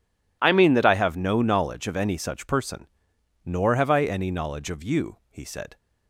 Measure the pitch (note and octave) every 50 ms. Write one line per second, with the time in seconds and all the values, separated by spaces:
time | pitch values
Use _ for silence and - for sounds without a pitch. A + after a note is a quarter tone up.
0 | _ _ _ _ _ _ _ _ C3+ D#3+ F3+ F#3+ F#3 E3 C3 A#2+ A2+ A2 G2 G2
1 | G#2 F#2 D#2 F2+ F#2 F#2+ G#2 A#2 A#2+ A2 G#2 G2 E2+ C#2 B1 - - G#2+ E2 F#2
2 | G2+ G#2 F#2 E2 - - C#2+ - - - C#3 C3+ - - - - - _ _ _
3 | _ _ _ _ _ _ _ _ _ F#2 F2 F2+ F#2+ A2 A#2+ B2+ C#3 C3+ D3+ C#3+
4 | C#3+ - G2 F#2+ F#2+ F#2 F2+ F2 D#2 D2+ C#2+ D2+ D2+ F#2 F2 D2 D#2 G#2+ D#3 D#3
5 | F#2 G#1+ - _ _ _ _ - C#2 - - - - - - _ _ _ _ _
6 | _